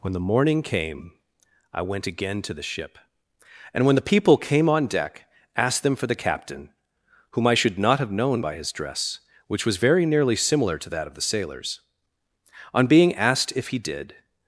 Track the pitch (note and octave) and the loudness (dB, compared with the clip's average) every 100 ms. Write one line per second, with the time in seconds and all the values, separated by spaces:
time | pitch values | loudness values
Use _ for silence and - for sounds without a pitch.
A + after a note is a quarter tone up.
0 | F#2+ F2+ F2+ A#2 D3+ D#3 D3 F#2+ D#2+ D2 | -4 -4 2 4 4 0 -2 -4 -4 -8
1 | E2+ _ _ _ _ _ _ - F2+ G2 | -16 _ _ _ _ _ _ -8 -6 -6
2 | F#2+ E2+ F#2+ G2+ - D#2+ - - D2+ - | -8 -6 -6 -6 -8 -10 -10 -10 -12 -16
3 | _ _ _ _ - - - - C3 C3 | _ _ _ _ -20 -20 -8 0 4 2
4 | - G#3 F#3+ D3 - D3 D#3+ D#3 C3 F2+ | 4 4 6 4 4 2 2 0 0 -2
5 | D2 - _ _ _ - B2 - C#3+ C3+ | -4 -10 _ _ _ -4 -2 0 -2 -2
6 | A2+ G2 - D2+ - C#2 C#2+ _ _ _ | -4 -2 -2 -4 -8 -14 -16 _ _ _
7 | _ _ _ - A#2 A#2 A#2 F#2 G#2 C3+ | _ _ _ 0 2 4 0 2 2 2
8 | A#2+ G2 C3+ A#2+ D#2 D#2 D2+ - C#2+ - | 0 -2 -2 -2 -4 -6 -10 -8 -8 -6
9 | - - _ _ _ G#2 A#2 F#2 A#2+ F3+ | -8 -10 _ _ _ -2 -2 2 4 4
10 | E3 D3+ C3+ A2 - D3+ G#2+ D#2 - D#2+ | 4 2 2 2 2 2 2 -2 -6 -8
11 | D2+ - - G#2+ E2 C2 - - _ _ | -8 -6 -4 -4 -6 -8 -10 -12 _ _
12 | _ _ _ _ _ - - A#2+ B2+ D#3 | _ _ _ _ _ -20 -4 0 6 6
13 | F3 - A2+ E3 - C3 - B2+ G2+ C#2+ | 6 4 0 2 -2 -4 -4 -6 -6 -8
14 | D2 - _ _ | -10 -18 _ _